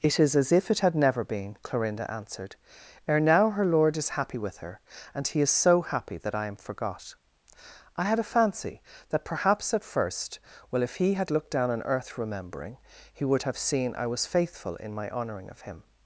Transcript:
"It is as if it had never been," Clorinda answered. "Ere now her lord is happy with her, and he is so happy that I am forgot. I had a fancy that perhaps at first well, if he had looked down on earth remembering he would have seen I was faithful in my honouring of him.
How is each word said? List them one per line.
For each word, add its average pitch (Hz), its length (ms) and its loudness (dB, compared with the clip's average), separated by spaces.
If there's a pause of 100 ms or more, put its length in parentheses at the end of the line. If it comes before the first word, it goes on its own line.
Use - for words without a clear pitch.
"It 151 160 2
is 147 160 6
as 139 160 4
if 175 200 4
it - 80 2
had 180 160 2
never 135 280 2
been," 101 380 -6
Clorinda 110 480 -4
answered. 104 460 -10 (520)
"Ere 151 120 2
now 165 320 6
her 202 160 0
lord 156 300 4
is - 200 -4
happy 135 220 -4
with 104 180 -6
her, 87 220 -12 (340)
and 139 140 -6
he 151 140 0
is 143 100 2
so 175 320 6
happy 117 340 -4
that 101 160 -6
I 107 140 -4
am 101 80 -8
forgot. - 580 -8 (840)
I 175 80 0
had 214 120 2
a 226 160 -4
fancy - 480 0 (280)
that - 160 -2
perhaps 196 500 0
at 208 80 0
first - 560 -4 (320)
well, 127 100 0
if 123 140 -2
he 185 180 0
had 190 160 -2
looked 151 220 -2
down 123 180 0
on 117 140 -2
earth 131 340 -4
remembering 98 600 -8 (340)
he - 120 -4
would 135 180 2
have 131 160 -4
seen 127 360 -2
I 123 120 -4
was 120 180 -2
faithful 165 520 -2
in 104 180 -10
my 107 160 -6
honouring 107 400 -8
of - 100 -20
him. 85 220 -14 (220)